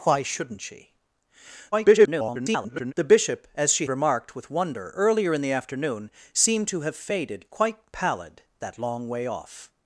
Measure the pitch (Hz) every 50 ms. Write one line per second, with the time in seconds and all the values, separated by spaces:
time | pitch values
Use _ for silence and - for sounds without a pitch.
0 | - 170 147 139 131 - - - 170 127 107 98 - - - - - _ _ _
1 | _ _ _ _ _ _ _ - - - - - - - 208 214 220 202 220 220
2 | 208 175 165 151 110 113 120 127 127 - 220 - 101 113 123 - 127 123 - -
3 | 160 135 214 214 - - 123 - - _ _ 151 147 143 - - 165 131 131 135
4 | 147 156 131 117 - - - 127 - - 135 165 185 170 131 107 92 87 - 185
5 | 202 220 220 220 202 175 156 143 143 135 135 131 - - 135 131 151 147 117 104
6 | 107 107 _ - - - _ - - 226 226 214 214 - 196 170 143 156 139 -
7 | - - 202 190 147 - 104 92 - _ - - 214 226 220 _ _ _ - -
8 | 185 170 131 92 85 78 - - _ _ _ _ - 98 - - 117 120 120 120
9 | 120 117 120 120 123 123 107 82 69 - - - - - _ _ _